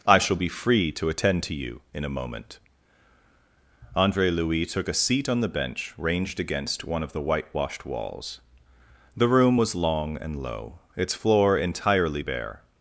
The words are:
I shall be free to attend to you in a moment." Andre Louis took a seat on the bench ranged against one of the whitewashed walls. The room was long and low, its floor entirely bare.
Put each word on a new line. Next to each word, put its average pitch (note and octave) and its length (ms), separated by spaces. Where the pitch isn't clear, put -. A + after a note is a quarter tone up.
I G2 120
shall F#2 200
be F2 100
free F#2+ 460
to - 160
attend F2 340
to - 100
you B1+ 280
in D2 100
a C#2+ 60
moment." B1 500
Andre F#2+ 340
Louis E2 360
took F#2 220
a E2+ 60
seat C3+ 340
on A#2+ 140
the G#2+ 80
bench C#2 480
ranged F2 420
against D2 460
one D#2+ 180
of D2 100
the D#2 80
whitewashed D2+ 640
walls. A1+ 540
The A#2 100
room B2+ 320
was A2+ 180
long D#2 420
and D2+ 240
low, A1+ 380
its A2+ 200
floor G2+ 420
entirely E2+ 640
bare. A#1+ 440